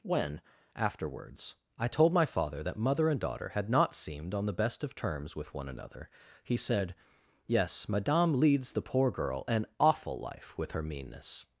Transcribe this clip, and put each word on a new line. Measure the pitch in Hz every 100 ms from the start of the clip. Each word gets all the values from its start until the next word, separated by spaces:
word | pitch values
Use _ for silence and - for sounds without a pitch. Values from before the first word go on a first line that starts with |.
When, | 208 170 78 73 _ _ _
afterwards, | - 107 - 78 67 53 - - - _ -
I | 117
told | - 165
my | 175
father | 156 - 76 73
that | 90 -
mother | 120 139 160
and | 139
daughter | 64 - 98
had | 104 104
not | 127 165
seemed | - - 73 85
on | 101
the | 104
best | 95 113 -
of | 139
terms | - 101 76 73
with | 78 71
one | 73 69
another, | 62 - - - - - -
he | - 120
said: | - 110 92 - _ _ _ _ -
"Yes, | 113 90 - -
Madame | 101 104 156 175 135
leads | 151 143 131
the | -
poor | - 131 131
girl | 90 71 67 -
an | 113 107 _
awful | 156 - - 64
life | 57 - - -
with | 80
her | 87
meanness. | 78 71 64 - - - - _